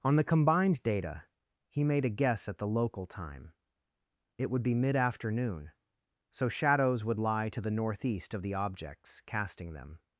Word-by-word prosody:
On 135 +2 +5
the 155 - +6
combined 160 +1 +4
data, 100 -9 -3 0.4
he 145 - -1
made 145 -2 +2
a - - +2
guess 115 -1 +1
at 100 - -7
the 105 - -4
local 110 -3 -1
time. 80 -5 -12 0.8
It 130 +1 -2
would 130 -2 0
be 125 -1 +2
mid 135 +3 +2
afternoon. 115 - -1 0.6
So 125 - -1
shadows 135 -4 +3
would 115 -1 -1
lie 110 0 0
to 115 +1 -6
the 110 - -3
northeast 110 -1 -2
of 105 - -4
the 100 0 -4
objects 95 -7 -6
casting 95 -5 -5
them. 75 +3 -15
110 Hz, 170 wpm, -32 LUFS, 100-130 Hz, 0.8 s, the